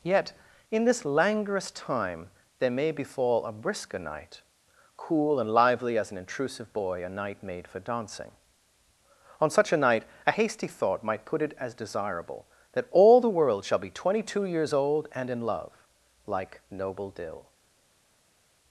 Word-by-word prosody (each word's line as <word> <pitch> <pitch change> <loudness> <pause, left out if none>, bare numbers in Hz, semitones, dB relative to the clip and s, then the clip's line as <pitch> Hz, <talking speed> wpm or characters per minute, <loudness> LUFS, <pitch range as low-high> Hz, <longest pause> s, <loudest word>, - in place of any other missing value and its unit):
Yet, 190 +3 +2 0.4
in 220 +1 +2
this 245 -7 +3
languorous 195 +6 +1
time 85 -2 -5 0.3
there 130 - +2
may 140 +6 0
befall 130 -5 -1
a - - -6
brisker 110 0 -6
night, - - -12 0.6
cool 150 -2 +1
and 110 - -2
lively 120 +1 +4
as - - -2
an 100 - -10
intrusive 120 +5 -7
boy 90 -1 -4
a - - -8
night 100 +2 -8
made 90 -2 -10
for - - -11
dancing. 115 +1 -8 1.1
On 155 - +4
such 210 +4 +4
a - - +6
night 120 -6 +4 0.2
a 150 - +6
hasty 215 +3 0
thought 170 -8 -2
might 110 -1 -3
put 160 - -3
it 150 -1 -2
as 125 -3 -7
desirable 105 -6 -7 0.3
that - - -2
all 220 +7 +11
the 240 -2 +2
world 160 - +2
shall - - +1
be 100 - -10
twenty 185 - 0
two 205 -1 -3
years 160 -5 -1
old 145 +2 +1
and 130 0 -5
in 120 -2 -4
love, 115 - -4 0.6
like - - -6
Noble 95 0 -7
Dill. - - -13
130 Hz, 165 wpm, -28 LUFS, 105-170 Hz, 1.1 s, all